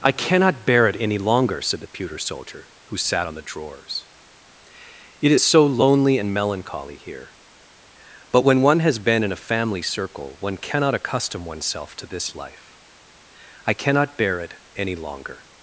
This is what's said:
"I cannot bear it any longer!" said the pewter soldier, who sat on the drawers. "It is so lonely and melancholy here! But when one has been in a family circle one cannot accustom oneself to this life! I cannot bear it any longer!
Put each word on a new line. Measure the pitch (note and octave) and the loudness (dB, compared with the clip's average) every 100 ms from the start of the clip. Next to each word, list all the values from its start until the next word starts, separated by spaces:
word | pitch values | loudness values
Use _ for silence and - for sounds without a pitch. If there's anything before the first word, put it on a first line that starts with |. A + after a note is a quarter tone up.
"I | C3+ | 0
cannot | - - F#3 F#3+ C3 | 0 0 2 2 2
bear | - A#2+ A2+ | 2 4 4
it | G2 | 2
any | G#2+ G#2 | -2 -2
longer!" | G2+ A#2+ B2 D#2 | 2 2 2 -2
said | - E2+ | -6 -6
the | E2 | -10
pewter | - F2+ D#2 | -10 -10 -8
soldier, | - C2+ B1+ D2+ - - | -8 -10 -12 -18 -20 -20
who | - G2 | -10 -6
sat | - F2+ | -2 -2
on | E2+ | -4
the | D#2 | -8
drawers. | D#2 - D2+ C#2 - - - - - - - - - - - - - - | -12 -12 -12 -14 -12 -12 -12 -20 -20 -20 -20 -20 -20 -20 -20 -20 -20 0
"It | D3 | 4
is | D3 | 4
so | - D#3+ D3 | 6 6 6
lonely | B2 C3+ C#3 C#3 C3 | 4 4 6 4 2
and | G2+ | 0
melancholy | G2+ G#2 G2 F2+ D2+ C#2 C#2+ | -2 -2 -4 -6 -10 -10 -14
here! | - C#2 C2 - - - - - - - - - - | -14 -14 -16 -20 -20 -20 -20 -20 -20 -20 -20 -20 2
But | B2+ | 4
when | C3+ C3 | 6 6
one | C3+ D#3+ | 6 6
has | E3 A#2 | 4 2
been | G#2 A2+ | 2 2
in | G#2 | 0
a | F#2 | -4
family | - A2+ A2+ F#2+ | -4 -2 0 -2
circle | E2+ - F#2+ D2 C#2 C#2 | -4 -6 -6 -8 -12 -6
one | G2 F#2+ | -6 -6
cannot | - D3 C#3+ | -4 0 0
accustom | A#2 - B2+ - F#2 | 0 -4 -6 -6 -8
oneself | E2+ D#2+ - D#2+ D2 - | -10 -8 -8 -8 -10 -14
to | - | -12
this | F2+ - | -8 -8
life! | D2+ C2+ - - - - - - - - - - - - | -10 -14 -16 -20 -20 -20 -20 -20 -20 -20 -20 -20 -8 -4
I | |
cannot | G#2+ - C#3+ C#3+ - | -2 0 2 0 0
bear | G2+ F2+ | -2 -2
it | E2+ - - - | -8 -14 -14 -6
any | F#2+ | -6
longer! | F2 D#2 C#2 C2+ C2 - - | -6 -8 -10 -14 -16 -20 -20